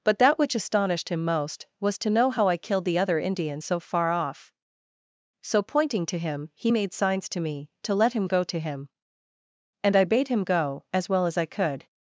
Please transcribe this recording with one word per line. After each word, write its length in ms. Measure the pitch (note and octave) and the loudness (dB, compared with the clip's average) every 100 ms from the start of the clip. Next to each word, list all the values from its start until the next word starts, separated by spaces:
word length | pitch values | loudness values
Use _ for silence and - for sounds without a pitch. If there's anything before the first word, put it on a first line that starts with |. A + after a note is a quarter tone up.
But 140 | - G#3 | 0 4
that 200 | B3+ D#4+ | 4 4
which 160 | D4 | 0
astonished 540 | A3+ - G#3 G3 E3+ - | 0 0 0 0 -2 -2
him 140 | E3 | -2
most 440 | E3 E3 D3 - - _ | 0 -2 -2 -8 -18 _
was 180 | G3+ G3 | -4 -2
to 100 | A3 | 0
know 220 | G#3+ C4 | 2 2
how 160 | A#3+ G3 | 2 2
I 100 | F3 | 0
killed 280 | - F#3+ | -2 -2
the 120 | F3+ E3+ | 0 0
other 220 | G3 D#3+ | 2 0
Indian 420 | F#3 F#3+ D#3 C#3+ | 0 -2 -4 -6
so 220 | - F3 | -4 -4
far 320 | - F3 E3 | -2 -2 0
off; 400 | E3+ D3 C3+ - _ _ _ _ _ _ _ _ _ | 0 -4 -8 -20 _ _ _ _ _ _ _ _ _
so, 180 | - G#3 | 0 0
pointing 460 | G3 D4 D#4 G3+ E3 | 2 0 0 -2 -2
to 140 | E3+ | -4
him, 300 | E3 D3 D3+ | -4 -6 -8
he 160 | _ A3+ | _ 0
made 240 | A3+ G3 | 0 0
signs 380 | - F#3+ F#3+ - | -2 -2 -2 -4
to 100 | F3+ | -4
me 300 | D#3+ D3 C#3+ _ | -4 -6 -12 _
to 140 | - | -2
let 180 | G3+ A#3 | 2 2
him 140 | A#3+ F#3+ | 2 0
go 160 | F3+ | 0
to 160 | F3+ E3+ | 0 -4
him; 320 | D#3 C#3+ C#3 _ _ _ _ _ _ _ _ _ | -6 -8 -12 _ _ _ _ _ _ _ _ _
and 140 | G3+ G3 | 2 4
I 80 | |
bade 240 | F3+ A3+ C#4 | 4 2 2
him 160 | A#3+ | 0
go, 400 | F#3+ F3 D3 C#3 _ | 2 0 0 -4 _
as 160 | F#3 F3+ | -4 0
well 160 | F#3+ | 0
as 140 | F3 E3+ | 2 0
I 80 | E3 | -4
could. 400 | - E3+ C#3 - _ | -2 -2 -2 -10 _